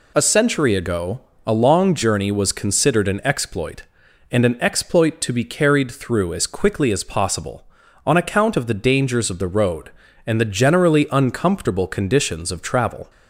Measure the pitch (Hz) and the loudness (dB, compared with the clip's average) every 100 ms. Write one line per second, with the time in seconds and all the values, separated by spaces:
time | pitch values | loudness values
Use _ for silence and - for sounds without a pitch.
0 | _ 147 - 214 233 - 139 95 87 87 | _ -2 2 2 2 0 0 0 -2 -4
1 | 87 127 _ _ - 110 123 165 190 156 | -4 -8 _ _ -4 2 4 4 4 2
2 | 113 104 98 101 98 - 104 - 143 113 | 0 0 0 0 -2 -2 -2 0 2 2
3 | 98 98 - 139 - 92 78 - - _ | 0 -2 -4 -4 -6 -8 -8 -10 -20 _
4 | _ _ _ 120 120 120 190 - - 175 | _ _ _ 2 2 2 -2 -2 0 2
5 | 160 - - 120 113 - 147 143 131 - | 2 0 -6 -4 -6 0 2 2 0 -8
6 | - 117 90 82 - - 202 - 139 95 | -2 0 0 -4 -6 0 -2 0 0 0
7 | - - 98 - 76 - - _ _ _ | -2 -2 -2 -4 -8 -14 -20 _ _ _
8 | - 165 175 208 220 180 117 104 127 135 | 0 0 2 0 2 0 -4 -2 0 2
9 | 135 120 110 92 92 101 98 80 - - | 0 -2 -2 -4 -2 0 0 -2 -12 -20
10 | - _ - 113 113 98 131 180 175 151 | -20 _ -4 -2 0 2 4 4 4 4
11 | 147 135 131 - 175 196 - 95 92 - | 2 2 0 2 0 0 -2 -2 -4 -4
12 | 95 120 - 82 82 87 - 127 110 - | 0 0 0 -6 -8 -8 -4 -2 -2 -6
13 | - _ | -18 _